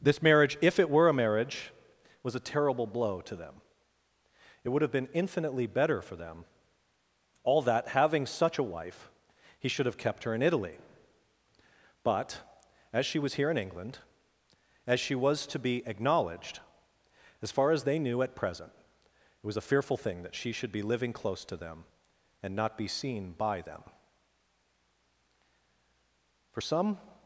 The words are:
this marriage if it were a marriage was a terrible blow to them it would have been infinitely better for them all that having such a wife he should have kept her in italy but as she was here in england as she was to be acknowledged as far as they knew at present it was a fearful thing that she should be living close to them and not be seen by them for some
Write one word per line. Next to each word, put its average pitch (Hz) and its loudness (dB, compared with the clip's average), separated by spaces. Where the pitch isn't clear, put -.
this 143 4
marriage 151 8
if 175 6
it 170 4
were 156 6
a 160 6
marriage 117 0
was 120 -4
a 127 -4
terrible 135 0
blow 104 -2
to - -10
them 80 -14
it 120 -2
would 143 2
have 139 0
been 131 0
infinitely 160 -2
better 131 2
for - -12
them 82 -14
all 139 4
that 120 2
having 143 4
such - 0
a 143 0
wife 85 -8
he 135 -4
should 131 0
have 120 -2
kept - -4
her 113 -2
in 117 0
italy 123 2
but - -2
as 120 2
she - -4
was 143 -2
here 143 0
in 165 0
england 95 -8
as 123 2
she - -2
was 139 0
to - -6
be 123 0
acknowledged 107 -2
as 110 -6
far 139 4
as 147 2
they 147 2
knew 123 0
at 127 -2
present 87 -6
it - -20
was 107 -4
a 104 -2
fearful 139 2
thing 87 -6
that 90 -14
she 117 -6
should 107 -6
be 104 -4
living 117 -2
close 95 -6
to 92 -10
them 82 -12
and 98 -6
not 107 -2
be 104 -4
seen 104 -6
by 101 -4
them 76 -16
for 113 -6
some 180 0